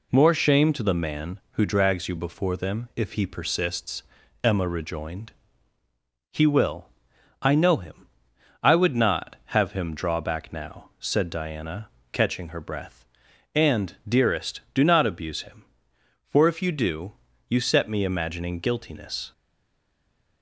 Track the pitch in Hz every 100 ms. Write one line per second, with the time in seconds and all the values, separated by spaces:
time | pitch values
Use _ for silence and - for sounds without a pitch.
0 | _ 131 156 160 - 143 156 147 101 87
1 | 80 76 82 101 _ - 95 101 98 92
2 | - 87 85 - 95 90 95 107 120 -
3 | 107 - 95 - - - 87 - - -
4 | _ _ _ _ 120 104 90 85 80 80
5 | 78 92 110 _ _ _ _ _ _ _
6 | _ _ _ - 151 143 90 82 - _
7 | _ _ _ _ 135 147 175 139 85 -
8 | - _ _ _ _ _ 120 170 180 120
9 | 107 85 - - - 110 95 95 85 78
10 | 90 82 82 80 - 80 76 - - _
11 | - 107 87 82 78 78 80 92 110 _
12 | _ - 110 - 85 82 76 76 73 _
13 | _ _ _ _ _ 151 156 113 95 -
14 | 104 123 117 82 - - _ - 156 165
15 | 120 85 80 73 - 110 _ _ _ _
16 | _ _ _ 143 160 160 180 147 104 78
17 | 95 _ _ _ _ 120 - 151 - 107
18 | 95 92 82 85 87 87 120 120 - 78
19 | - - - _ _ _ _ _ _ _
20 | _ _ _ _